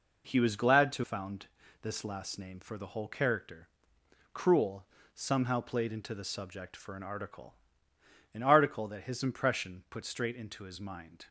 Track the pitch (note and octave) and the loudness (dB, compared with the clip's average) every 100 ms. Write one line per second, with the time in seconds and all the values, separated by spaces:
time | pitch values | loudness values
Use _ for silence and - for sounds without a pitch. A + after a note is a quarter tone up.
0 | _ _ - B2+ A#2+ G#2 B2 C3+ C#3+ C3+ | _ _ 0 2 4 4 6 6 6 0
1 | B2 G#2 F#2+ G2+ - _ - _ A2 G#2+ | -4 -4 -6 -8 -12 _ -20 _ -8 -6
2 | G#2 G2 F2+ - F#2 F#2 - G#2+ G2 A2+ | -6 -6 -8 -10 -10 -12 -10 -8 -6 -6
3 | G#2 - C3+ G#2+ - E2 - _ _ _ | -8 0 2 2 -4 -20 -20 _ _ _
4 | _ _ _ - F#3 E3+ G2+ G2 - _ | _ _ _ 0 6 6 4 -4 -16 _
5 | - - - C3+ B2 B2 - B2 A2+ A2 | -20 -12 0 2 4 0 0 0 0 -4
6 | - G2+ G2 - F#2+ F#2+ F#2 - - G2 | -6 -8 -6 -8 -8 -10 -12 -14 -12 -10
7 | F#2+ G2+ G2 - A#1+ _ _ _ _ _ | -8 -8 -8 -10 -18 _ _ _ _ _
8 | _ - _ A2 B2+ D3+ C#3+ - G#2+ G2+ | _ -20 _ -2 8 8 8 0 -6 -6
9 | G#2+ A#2+ C3 - C3 A2+ G2 F2+ - A2+ | -8 -2 -2 2 2 2 -6 -10 -12 -12
10 | - - A#2 A#2+ G#2+ - F#2+ F2+ G2+ F2 | -10 -4 -4 -6 -12 -12 -12 -10 -10 -10
11 | E2 E2+ - | -14 -20 -20